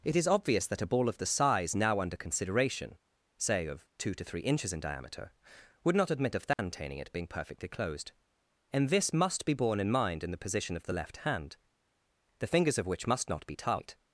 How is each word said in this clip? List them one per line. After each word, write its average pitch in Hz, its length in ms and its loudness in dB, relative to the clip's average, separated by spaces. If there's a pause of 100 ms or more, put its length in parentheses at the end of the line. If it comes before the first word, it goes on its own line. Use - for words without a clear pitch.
It 156 120 -2
is 165 120 4
obvious 170 400 4
that - 140 -2
a 90 60 0
ball 123 200 4
of 110 120 -2
the 95 60 -2
size 104 500 4
now 107 240 4
under 87 180 -2
consideration 98 800 -2 (420)
(say 90 300 0
of 71 200 -8 (120)
two 104 160 -2
to - 80 -10
three 87 180 -6
inches 120 320 0
in 82 60 -4
diameter) 71 520 -8 (520)
would 175 120 2
not 190 140 4
admit 135 240 0
of - 140 -2
than - 240 -2
taining 69 260 -8
it 69 140 -10
being 85 160 -6
perfectly 78 400 -8
closed} 80 440 -6 (640)
and 139 160 2
this 190 240 2
must 175 320 2
be 151 80 2
borne 113 260 2
in 101 120 2
mind 95 320 0
in 87 80 -4
the 90 60 -6
position 98 380 -2
of 82 80 -6
the - 100 -4
left 82 260 -4
hand, 92 380 -4 (840)
the 113 100 -4
fingers 170 300 4
of 92 80 0
which 90 220 -4
must 123 200 0
not 80 180 -4
be 73 100 -8
tight! - 400 -4 (180)